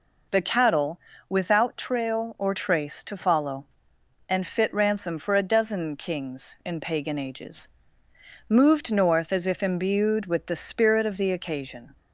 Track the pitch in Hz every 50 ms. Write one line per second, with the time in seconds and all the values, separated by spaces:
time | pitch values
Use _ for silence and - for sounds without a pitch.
0 | _ _ _ _ _ _ - 196 185 - - 240 254 233 180 151 147 147 175 _
1 | _ - - - _ _ 190 190 180 - 208 208 233 247 - - - - 254 240
2 | 226 226 220 226 226 233 233 - 196 196 196 - - - 180 156 147 143 - -
3 | - - 202 185 - 185 170 156 147 143 135 135 139 _ _ _ _ _ _ _
4 | _ _ _ _ _ - 185 185 185 - - - 220 - - 208 208 208 208 202
5 | - 180 165 151 - - 202 202 196 180 220 220 220 214 214 180 165 156 147 -
6 | - - 165 147 135 131 127 131 - - - _ _ - 170 156 - - 165 151
7 | 143 156 147 147 135 131 131 - - - - - - _ _ _ _ _ _ _
8 | _ _ _ _ - - - - _ _ 214 233 277 294 320 294 - - 220 202
9 | 190 175 165 160 165 - 196 185 170 185 180 - 202 190 180 175 180 190 202 202
10 | 208 214 214 220 208 185 170 165 - - 175 - - - - - 226 220 220 220
11 | 214 220 196 190 196 190 185 175 - - 156 143 135 127 - 120 117 139 - _
12 | _ _